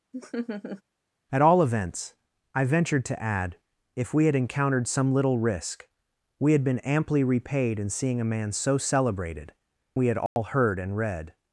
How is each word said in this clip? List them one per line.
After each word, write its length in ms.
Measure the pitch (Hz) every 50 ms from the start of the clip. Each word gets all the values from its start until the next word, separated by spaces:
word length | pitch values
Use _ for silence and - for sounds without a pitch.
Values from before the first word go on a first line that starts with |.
| _ _ - 254 - - - 240 240 - 208 202 - - 202 - _ _ _ _ _ _ _ _ _ _
At 120 | - 135
all 200 | 147 160 180 180
events, 540 | 165 123 117 110 95 85 - - - - _ _ _ _ _ _ _ _ -
I 80 | 131 135
ventured 420 | 127 147 170 170 - 151 139 123
to 160 | - 131 - -
add 340 | 110 104 95 92 90 85 _ _ _ _ _ _ _ _
if 160 | 123 120 - -
we 140 | 151 156
had 80 | 156 139
encountered 520 | 135 127 113 - 143 139 139 135 127 120
some 260 | - - 139 131 135 131
little 260 | 135 135 135 127 117
risk, 500 | 110 117 101 82 - - - _ - _ _ _ _ _ _ _ _ _ _ _
we 140 | 135 147 156
had 100 | 147 131
been 160 | 135 127 117
amply 440 | - 131 143 156 151 - 151 143 135
repaid 580 | 127 127 123 - - 147 139 127 117 110 107
in 80 | 101 101
seeing 320 | - - 139 131 123 120
a 100 | 113 113
man 220 | 110 110 107 104 101
so 240 | - - 135 139
celebrated, 760 | 139 - - 147 135 135 120 101 95 90 82 80 76 73 - _ _ _ _ _ _ _ _ _
we 140 | 131 127 120
had 100 | 110 104
all 260 | - - _ 120 107
heard 360 | - - 139 123 107 95 92
and 180 | 92 95 101 104
read. 360 | 113 107 95 80 78 78 _ _ _ _